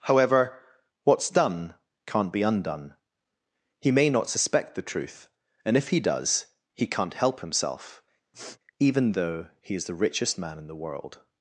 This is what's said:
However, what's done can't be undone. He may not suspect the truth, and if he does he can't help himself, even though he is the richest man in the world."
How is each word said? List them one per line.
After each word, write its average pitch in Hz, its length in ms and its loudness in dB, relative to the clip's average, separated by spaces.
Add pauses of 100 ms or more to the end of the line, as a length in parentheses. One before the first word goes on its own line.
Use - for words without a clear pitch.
However, 131 560 4 (460)
what's - 260 4
done 87 460 0 (320)
can't 101 260 0
be 104 80 0
undone. 85 540 -2 (840)
He 139 120 2
may 143 180 4
not 127 200 0
suspect - 460 -2
the 95 60 -4
truth, - 460 -8 (360)
and 113 140 2
if 143 120 0
he 175 100 2
does 71 480 -2 (260)
he 110 140 -2
can't 92 260 -4
help 127 280 0
himself, - 600 -6 (800)
even 131 320 4
though 85 360 -2 (120)
he - 160 -6
is 85 80 -6
the 90 100 -6
richest 107 440 0
man 80 200 -10
in 78 80 -14
the 78 160 -12
world." 73 400 -10 (180)